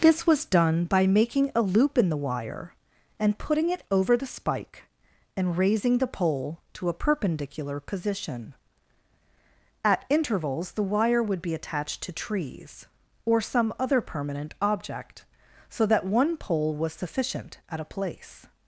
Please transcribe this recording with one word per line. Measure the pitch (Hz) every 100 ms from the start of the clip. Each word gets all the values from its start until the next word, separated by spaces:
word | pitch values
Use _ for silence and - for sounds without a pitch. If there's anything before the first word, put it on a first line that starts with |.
This | 320 311
was | - 302
done | - 175 165 165
by | 175 190
making | 190 196 233 277 277
a | 226
loop | 202 190 285
in | - 185
the | 151
wire | 139 123 113 - 170 _ _ _ _ _
and | 214 208
putting | - 302 339
it | 359 -
over | 190 190 240
the |
spike | 262 - - 131 - - - _ _ _ _ -
and | 180 170
raising | 190 214 240 247
the | 254
pole | - 175 139 139 165 _
to | - 175
a |
perpendicular | 170 - 302 196 156 143 - 143 143
position. | - 185 202 190 - 120 113 - _ _ _ _ _ _ _ _ _ _ _ _
At | 214 190 -
intervals | 302 311 202 151 135 185
the | -
wire | 196 208 226 240
would | 220 185
be | 170
attached | 160 - 151 147 -
to | -
trees, | 160 - 208 139 - - - - _ _ _
or | - 226
some | - 247 226 -
other | 254 262
permanent | - 151 143 143 151 -
object, | 208 208 - 123 - - _ _ _ - -
so | - 208
that | 214 190
one | 220 302 330
pole | - 160 156 151
was | 160
sufficient | - 175 - 240 135 107 - _
at | 160
a | 151
place. | - 196 - - - - _